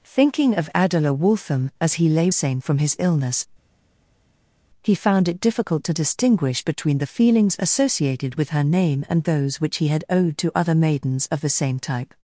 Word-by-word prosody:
Thinking 270 -3 +3
of 160 -3 -2
Adela 170 -6 +2
Waltham 150 -5 0
as 165 -1 +1
he 165 -1 +2
lay 165 +3 +2
same 135 -7 0
from 140 +2 -1
his 150 0 +1
illness, 145 -8 0 1.4
he 210 - +3
found 195 -1 +2
it 175 +1 -3
difficult 220 -9 -1
to 170 - -1
distinguish 160 - +1
between 150 -3 -2
the 145 - -3
feelings 225 -4 +3
associated 150 - 0
with 155 -1 -3
her 150 -1 0
name 150 -2 +1
and 165 -1 +1
those 140 -4 -1
which 155 -2 -2
he 160 - 0
had 155 +3 -1
owed 180 -4 +1
to 170 - -1
other 170 -1 +1
maidens 145 -4 0
of 160 - -3
the 150 - -2
same 135 -2 0
type. 125 -1 -6
160 Hz, 180 wpm, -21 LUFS, 140-180 Hz, 1.4 s, Thinking